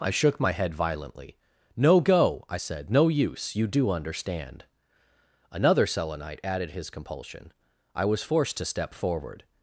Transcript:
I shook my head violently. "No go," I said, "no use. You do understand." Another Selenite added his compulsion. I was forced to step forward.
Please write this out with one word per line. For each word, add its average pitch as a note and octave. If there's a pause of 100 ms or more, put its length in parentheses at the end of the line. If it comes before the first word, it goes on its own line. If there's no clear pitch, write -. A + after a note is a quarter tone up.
I G2
shook C#3
my G2
head F2
violently. D2+ (380)
"No D#3+
go," D3
I F2+
said, D2+
"no C#3+
use. -
You A2
do A2
understand." D#2+ (880)
Another B2
Selenite D2+
added F#2
his D#2+
compulsion. - (420)
I F#2
was G#2+
forced D#3
to F2+
step -
forward. C#2+ (200)